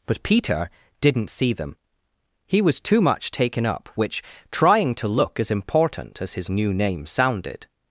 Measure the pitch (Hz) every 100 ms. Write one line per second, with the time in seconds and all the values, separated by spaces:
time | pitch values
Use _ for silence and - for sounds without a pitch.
0 | - 113 - 226 - 78 85 _ _ _
1 | 147 123 104 - 127 113 73 - _ _
2 | _ _ _ _ _ 196 190 - - 226
3 | 160 - - - 123 - 113 85 - -
4 | 110 - - - _ - 160 220 156 120
5 | 107 113 135 - 113 104 - 156 160 -
6 | 58 - 95 - 90 98 104 95 104 85
7 | 76 - 131 107 69 - - _ _